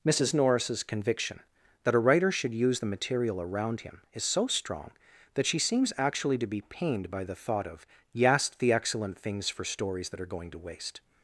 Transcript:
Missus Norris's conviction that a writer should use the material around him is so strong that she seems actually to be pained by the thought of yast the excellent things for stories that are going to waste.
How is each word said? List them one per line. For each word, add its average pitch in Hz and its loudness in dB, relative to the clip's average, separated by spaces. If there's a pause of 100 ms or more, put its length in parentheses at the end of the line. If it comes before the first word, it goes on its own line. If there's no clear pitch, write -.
Missus 151 4
Norris's 127 4
conviction 107 -2 (420)
that 117 4
a 120 6
writer 160 6
should 120 -4
use 123 2
the - -4
material 107 -2
around 104 -4
him - -16 (140)
is 113 -6
so 214 0
strong - -4 (420)
that 135 2
she - 0
seems 247 2
actually 139 0
to 117 0
be 104 -4
pained 110 -4
by 95 -6
the 92 -6
thought 101 -2
of 82 -14 (280)
yast 123 4
the 120 4
excellent 107 -2
things 101 -4
for - -10
stories 92 -4
that - -10
are 92 -4
going 87 -8
to 82 -12
waste. - -12 (220)